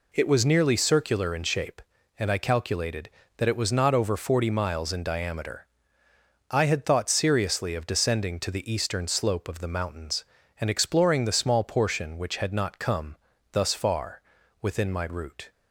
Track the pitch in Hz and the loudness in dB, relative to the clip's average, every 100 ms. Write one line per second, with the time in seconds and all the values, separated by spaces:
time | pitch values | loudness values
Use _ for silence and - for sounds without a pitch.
0 | _ - 143 135 127 165 151 113 - 156 | _ 0 4 4 6 4 4 2 4 2
1 | - 107 90 82 82 95 82 - - _ | 4 0 0 -2 -2 -4 -4 -10 -20 _
2 | _ - 104 101 - 120 - 90 82 80 | _ -4 -2 0 2 0 0 -4 -4 -6
3 | - _ _ - 117 117 110 127 135 131 | -12 _ _ -2 0 0 0 4 4 4
4 | 107 101 - 127 113 107 101 82 82 90 | 2 -2 2 2 2 0 0 -2 -4 -4
5 | 85 82 87 82 78 60 _ _ _ _ | -4 -4 -4 -6 -10 -14 _ _ _ _
6 | _ _ _ _ _ 135 151 151 - 131 | _ _ _ _ _ 0 2 2 2 2
7 | 107 - 156 139 95 - 92 85 80 92 | 2 0 4 2 2 -2 -2 -4 -2 0
8 | - 113 98 85 - 95 - 113 - 98 | 2 0 -2 -4 -6 -6 -4 -4 -2 -2
9 | 87 - 110 87 - 85 85 87 90 78 | -2 0 0 0 -4 -8 -4 -4 -4 -8
10 | 78 - - _ _ _ 107 104 - 160 | -8 -8 -8 _ _ _ -2 0 0 4
11 | 180 147 113 - 123 117 107 135 107 - | 4 4 2 0 2 0 2 0 2 0
12 | 80 82 87 - 98 104 95 - - 92 | -6 -8 -6 -4 -2 -2 -4 -4 -2 -2
13 | 76 73 _ _ _ 101 95 - 104 82 | -4 -14 _ _ _ 0 0 0 -2 -2
14 | 65 - _ _ _ _ 104 - 98 90 | -6 -14 _ _ _ _ -4 -2 -2 -2
15 | 85 85 73 - - _ _ | -4 -6 -10 -14 -20 _ _